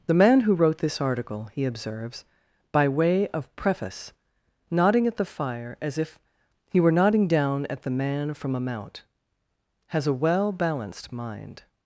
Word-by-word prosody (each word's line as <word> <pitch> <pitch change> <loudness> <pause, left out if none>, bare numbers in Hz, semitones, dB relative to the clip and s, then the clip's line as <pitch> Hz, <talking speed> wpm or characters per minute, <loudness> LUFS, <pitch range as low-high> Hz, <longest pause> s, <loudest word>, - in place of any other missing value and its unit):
"The 165 - +3
man 215 +10 +8
who 215 -4 +3
wrote 160 -2 +3
this 155 -2 -2
article," 120 -6 -4
he 140 - -2
observes 115 -1 -7 0.5
by 145 -1 +5
way 170 +8 +2
of 155 -5 -7
preface, 190 - -4 0.6
nodding 200 +8 +4
at 230 - -3
the 205 - 0
fire 120 -7 -7
as 150 -1 -5
if 160 0 -4 0.5
he 185 - +3
were 170 -1 +6
nodding 200 +4 +4
down 140 -4 +1
at 130 - -8
the - - -5
man 140 +3 -2
from 140 -2 -5
a - - -3
mount, 120 -6 -7 0.8
"has 155 -2 -2
a 145 - +3
well 170 +9 +1
balanced 155 - -4
mind." 120 -4 -11
150 Hz, 165 wpm, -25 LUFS, 125-175 Hz, 0.8 s, man